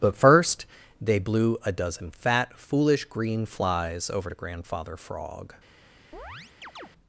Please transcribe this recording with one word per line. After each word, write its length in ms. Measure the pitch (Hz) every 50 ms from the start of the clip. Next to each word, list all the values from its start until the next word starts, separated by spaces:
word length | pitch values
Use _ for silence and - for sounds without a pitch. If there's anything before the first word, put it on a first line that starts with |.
But 140 | 101 104 95
first 500 | - - 135 151 170 175 - - - - - - - - - - _
they 200 | 107 110 107 101
blew 380 | 92 110 107 110 113 113 113 - -
a 80 | 107
dozen 400 | 90 90 87 87 85 - - 80
fat, 460 | - - - 123 120 123 123 - -
foolish, 480 | - - - 143 143 147 151 147 139 -
green 400 | - - 117 113 113 110 110 110
flies 640 | - - - 101 92 90 85 85 82 85 87 - -
over 200 | - 101 92
to 80 | 90 87
Grandfather 640 | - 92 87 87 85 85 - 87 85 80 80 85
Frog. 580 | 92 - - 90 82 80 76 - 90 92 92 - - - - - - - - - - - - - 392 554 - - - - - - - - - - - 339 - - - _